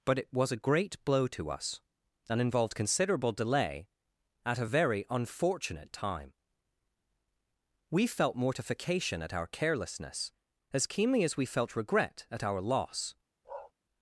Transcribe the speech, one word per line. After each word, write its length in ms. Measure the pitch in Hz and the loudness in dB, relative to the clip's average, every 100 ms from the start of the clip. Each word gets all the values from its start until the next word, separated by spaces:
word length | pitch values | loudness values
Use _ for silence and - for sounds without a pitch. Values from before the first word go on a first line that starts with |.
But 120 | - 131 | 2 0
it 100 | - | 0
was 200 | 127 131 | 0 2
a 180 | 117 135 | 2 4
great 340 | 151 196 - | 4 2 -4
blow 220 | - 135 127 | 2 4 2
to 220 | - 76 | -2 -4
us 320 | 69 - - _ _ _ _ - | -4 -6 -10 _ _ _ _ -2
and 120 | 113 | 0
involved 340 | 123 120 113 | 2 2 2
considerable 560 | - 104 - 185 165 123 | 0 0 2 2 2 0
delay 560 | 107 113 139 92 71 - _ _ _ _ _ | 0 0 2 0 -4 -12 _ _ _ _ _
at 140 | 123 120 | -2 -2
a 60 | |
very 420 | 110 139 160 101 - | 0 2 2 2 0
unfortunate 800 | 123 120 - 175 180 - 80 76 | -2 -2 0 0 0 -6 -8 -12
time. 420 | - 101 85 69 _ _ _ _ _ _ _ _ _ _ _ _ _ _ _ _ | -6 -4 -4 -8 _ _ _ _ _ _ _ _ _ _ _ _ _ _ _ _
We 160 | 165 240 | 0 0
felt 280 | - 147 | 2 0
mortification 880 | 123 127 - - 120 - 180 - 85 | 2 0 -2 -4 -4 -2 -2 -2 -4
at 120 | 80 | -4
our 140 | 90 85 | -4 -6
carelessness 840 | - 156 143 87 - 78 - - _ _ _ _ | -2 0 0 -4 -8 -10 -8 -10 _ _ _ _
as 160 | 135 - | -2 -2
keenly 360 | - 226 262 | 0 2 4
as 120 | 160 | 2
we 100 | - 131 | 0 -2
felt 280 | 135 117 | 0 0
regret 520 | 117 107 214 127 - - | -2 0 0 0 -6 -12
at 120 | 117 | -6
our 180 | 104 98 | -2 -2
loss. 540 | 101 127 85 - - - _ _ - - - _ _ _ | 0 0 0 -8 -10 -12 _ _ -16 -14 -14 _ _ _